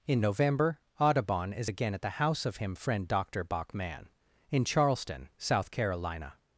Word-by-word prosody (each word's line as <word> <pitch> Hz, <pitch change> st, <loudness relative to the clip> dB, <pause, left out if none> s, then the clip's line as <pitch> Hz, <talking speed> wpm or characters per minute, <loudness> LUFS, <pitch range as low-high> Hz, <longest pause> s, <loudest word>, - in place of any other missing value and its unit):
In 135 Hz, -5 st, +4 dB
November 145 Hz, +9 st, +3 dB, 0.2 s
Audubon 100 Hz, -11 st, +3 dB
is 115 Hz, +1 st, -4 dB
again 110 Hz, -1 st, -1 dB
at -, -, -9 dB
the 105 Hz, -3 st, -4 dB
house 150 Hz, 0 st, +2 dB
of 125 Hz, -, -3 dB
him 95 Hz, -4 st, -4 dB
friend 105 Hz, -3 st, -2 dB
Doctor 95 Hz, 0 st, -1 dB
Bachman, 85 Hz, -1 st, -6 dB, 0.4 s
in 135 Hz, -4 st, +3 dB
Charleston, 130 Hz, -, +2 dB
South -, -, +1 dB
Carolina. 85 Hz, -6 st, -3 dB
105 Hz, 155 wpm, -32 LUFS, 90-140 Hz, 0.4 s, In